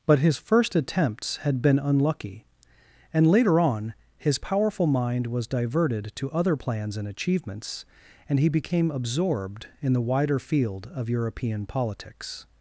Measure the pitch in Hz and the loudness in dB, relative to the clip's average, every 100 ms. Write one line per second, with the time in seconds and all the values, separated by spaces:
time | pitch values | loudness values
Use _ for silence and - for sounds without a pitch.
0 | - 147 160 147 - 226 233 170 131 - | 6 6 6 2 2 2 4 0 0 0
1 | 139 107 - - 147 131 139 139 143 139 | 0 -2 -8 -4 -2 2 4 4 2 2
2 | 143 - 101 101 _ _ _ _ _ _ | 2 -2 -10 -12 _ _ _ _ _ _
3 | _ 160 160 202 226 165 165 110 110 - | _ 4 6 6 6 4 4 0 -6 -10
4 | _ _ 151 139 - 196 214 - 165 131 | _ _ -2 -2 -2 0 0 0 2 2
5 | 120 123 117 120 113 123 120 151 165 110 | 0 -2 -2 -4 -2 -2 0 0 0 -2
6 | 104 - 135 160 180 147 - 113 107 107 | -6 -8 -4 -2 0 0 -2 -4 -4 -6
7 | 104 101 - 185 - 101 - - - _ | -8 -6 -2 -2 -4 -10 -10 -12 -16 _
8 | - - - 139 160 151 - 175 165 139 | -20 -20 -2 2 2 0 0 0 0 -2
9 | 117 131 185 120 95 104 - _ 135 127 | -4 -2 -2 -2 -4 -10 -18 _ 0 0
10 | 117 131 147 135 - 151 113 95 104 170 | 0 0 0 -2 0 0 0 -4 -10 -8
11 | 117 120 113 - 117 107 101 135 117 98 | -4 -2 -2 -4 -4 -4 -4 -2 -4 -4
12 | - - - - - _ | -14 -14 -14 -14 -18 _